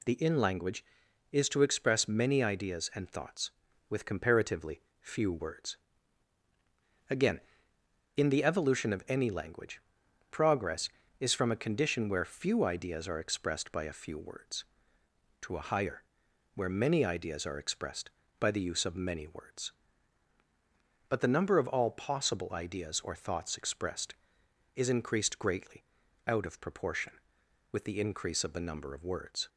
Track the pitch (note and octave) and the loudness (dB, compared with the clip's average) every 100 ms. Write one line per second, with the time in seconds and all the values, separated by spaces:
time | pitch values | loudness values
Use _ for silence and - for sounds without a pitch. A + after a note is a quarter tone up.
0 | - B2 D#3+ D#3+ G2+ F#2 F2+ - _ _ | -2 0 2 4 2 2 -4 -6 _ _
1 | _ _ _ C#3+ C#3 C#3+ C#3 - B2 A2 | _ _ _ 0 2 4 4 4 4 4
2 | - G#2+ B2 C#3 A2+ F#2+ G2 E2+ - - | 2 2 4 4 2 0 -2 -4 -4 -6
3 | F2+ - C2+ - - _ _ _ _ G#2+ | -8 -8 -10 -8 -10 _ _ _ _ -6
4 | - G2 B2 A#2 G#2 F2+ D2+ D2+ _ _ | -2 0 6 6 4 -2 -4 -10 _ _
5 | - - G2+ E2 D#2+ - - - _ _ | -8 0 0 0 -6 -8 -12 -12 _ _
6 | _ _ _ _ _ _ _ _ _ _ | _ _ _ _ _ _ _ _ _ _
7 | _ C3+ B2+ D#2 - _ _ _ _ _ | _ 2 2 2 -10 _ _ _ _ _
8 | _ - C#3+ C#3 C#3+ F#3 C#3 C3 A2+ G2 | _ 2 4 6 4 4 2 2 2 -2
9 | - C3 B2 F2 D#2 - - - _ _ | -2 0 0 -2 -6 -12 -14 -16 _ _
10 | _ _ _ - D#3 C#3 F#2 D#2+ - _ | _ _ _ 2 4 4 2 -2 -6 _
11 | _ _ B2+ - A#2+ A2+ - G#2+ D3+ - | _ _ -2 2 2 2 -2 0 0 2
12 | G#2+ F#2 E2+ - F3+ A#3 A2+ F2 F2+ D#2+ | 0 0 -2 -4 0 2 2 0 -4 -6
13 | F2+ D#2+ D#2+ - F#2 D#2 - E2+ D#2 D2 | -4 -6 -4 -4 -2 -4 -4 -4 -6 -8
14 | - D2+ - - - - - _ _ _ | -10 -8 -10 -14 -10 -12 -12 _ _ _
15 | _ _ _ _ - E2+ - G2+ F#2+ - | _ _ _ _ -8 -6 0 0 0 -4
16 | _ _ _ _ _ - F#2 F#2+ C3 E3 | _ _ _ _ _ -4 -2 2 4 4
17 | G#2 F2 F2 D2 E2+ C#2+ - - C#2+ - | 4 0 -4 -6 -6 -4 -6 -4 -6 -8
18 | - _ _ _ G#2+ G#2 F2+ E2+ - F2 | -12 _ _ _ 2 2 0 0 -2 -2
19 | F2+ E2 D2+ - - - - _ _ _ | -4 -4 -8 -14 -16 -12 -12 _ _ _
20 | _ _ _ _ _ _ _ _ _ _ | _ _ _ _ _ _ _ _ _ _
21 | _ C3 B2 C#3+ F#3+ F3+ B2 C3+ A#2 - | _ 2 4 4 4 4 4 2 2 0
22 | - C#3 - G2+ F2+ F2+ F2 F#2+ D#2 - | -4 -2 0 -2 -4 -4 -4 -6 -4 -6
23 | - E2+ - E2+ - - - - F2 - | -6 -8 -2 -2 -2 -6 -6 -4 -4 -4
24 | - - _ _ _ _ _ - B2+ A#2+ | -10 -12 _ _ _ _ _ -2 2 0
25 | - A2+ G2+ - G#2 F#2 - - _ _ | 0 0 0 0 -2 -2 -6 -20 _ _
26 | _ _ - A2+ F#2 - - - F#2 - | _ _ 0 0 -2 -8 -12 -4 -4 -4
27 | - - _ _ _ _ _ G#2+ - G2+ | -6 -12 _ _ _ _ _ -6 -4 -2
28 | G#2+ F#2+ F2+ E2+ D#2+ F2 E2+ D#2 C#2 C#2+ | -2 -2 -2 -2 -2 -4 -6 -6 -8 -8
29 | F2+ F2+ - - - | -6 -6 -6 -8 -8